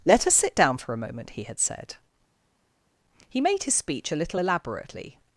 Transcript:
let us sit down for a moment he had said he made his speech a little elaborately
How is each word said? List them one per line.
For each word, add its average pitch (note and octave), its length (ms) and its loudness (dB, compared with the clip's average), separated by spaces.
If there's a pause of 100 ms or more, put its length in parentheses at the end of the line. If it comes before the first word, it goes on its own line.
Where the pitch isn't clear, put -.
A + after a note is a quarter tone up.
let G3 220 6
us F4+ 80 4
sit - 220 2
down C3+ 240 4
for - 140 -6
a A2+ 100 -4
moment A#2 300 -10
he G#2 120 -10
had A2 160 -12
said - 380 -4 (1300)
he B3+ 120 -2
made F#4+ 220 2
his - 140 0
speech - 340 -4
a D#3+ 60 -2
little F3 240 -2
elaborately E3+ 800 -6 (180)